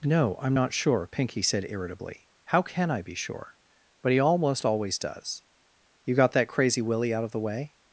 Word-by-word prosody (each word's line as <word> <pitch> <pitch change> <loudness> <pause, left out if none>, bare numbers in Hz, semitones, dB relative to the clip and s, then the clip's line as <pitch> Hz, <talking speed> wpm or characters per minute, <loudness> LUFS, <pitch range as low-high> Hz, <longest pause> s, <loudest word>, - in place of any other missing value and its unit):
"No, 150 -3 +2
I'm 130 0 0
not 130 -1 +2
sure," 85 - +1
Pinky 120 0 -4
said 100 0 +2
irritably. 90 -4 -10 0.2
"How 170 +2 +3
can 180 -2 -2
I 120 - -2
be 90 - -13
sure? - - -8 0.4
But 125 - +2
he 130 - +5
almost 150 -2 +3
always 105 -3 +1
does. - - -7 0.6
You 125 - 0
got 130 -2 +5
that 125 -3 +3
crazy 125 -3 +2
Willie 115 +1 0
out 115 +1 -1
of 110 - -8
the 110 - -4
way?" 110 +7 -5
125 Hz, 195 wpm, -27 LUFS, 110-140 Hz, 0.6 s, he